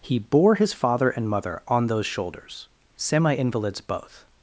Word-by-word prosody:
He 130 - -1
bore 145 - +5
his 210 -1 +2
father 125 -3 +1
and 115 -2 -4
mother 90 -5 -4
on 120 0 +2
those 110 -3 -1
shoulders, - - -8 0.3
semi 155 -1 +2
invalids 115 -7 -3
both. - - -9
120 Hz, 165 wpm, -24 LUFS, 110-150 Hz, 0.3 s, bore